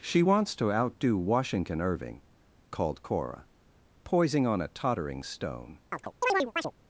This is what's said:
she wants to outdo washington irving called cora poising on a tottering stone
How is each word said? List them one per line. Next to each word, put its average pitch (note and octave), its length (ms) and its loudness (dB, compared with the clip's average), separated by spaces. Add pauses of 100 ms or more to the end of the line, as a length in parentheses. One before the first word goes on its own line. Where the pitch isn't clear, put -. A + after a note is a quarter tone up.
she E3+ 200 4
wants G3 360 4
to G#2+ 160 2
outdo A2+ 460 2
washington F#2 600 0
irving B1+ 420 -4 (480)
called D#2+ 320 -4
cora C#2 460 -6 (580)
poising D3 440 2
on G#2+ 120 2
a D#2 80 -2
tottering D2+ 540 -4
stone B1+ 600 -10 (1080)